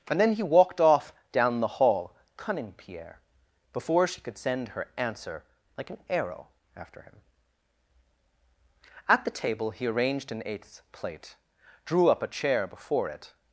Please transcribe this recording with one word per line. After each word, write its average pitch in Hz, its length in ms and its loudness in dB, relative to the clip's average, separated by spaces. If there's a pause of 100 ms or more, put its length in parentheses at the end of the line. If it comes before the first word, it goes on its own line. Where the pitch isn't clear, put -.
And 160 120 0
then 220 140 4
he 214 100 -4
walked 175 380 6
off 156 320 4 (180)
down 120 280 2
the 113 80 0
hall 101 480 0 (220)
cunning 131 380 -8
Pierre 85 460 -16 (520)
before 170 340 0
she - 140 -10
could - 160 -12
send 127 320 -4
her - 280 -10
answer 107 460 -8 (340)
like 135 120 -12
an - 100 -14 (100)
arrow 120 380 -6 (280)
after - 280 -18
him. - 140 -20 (1900)
At 233 180 4
the - 60 -2
table 110 400 -4
he 123 160 -4
arranged 127 440 -2
an 110 140 -8
eighth - 380 -12 (100)
plate - 420 -10 (500)
drew 175 240 4
up 120 120 4
a 113 60 -4
chair 120 400 -2
before 104 420 -4
it. - 240 -14 (200)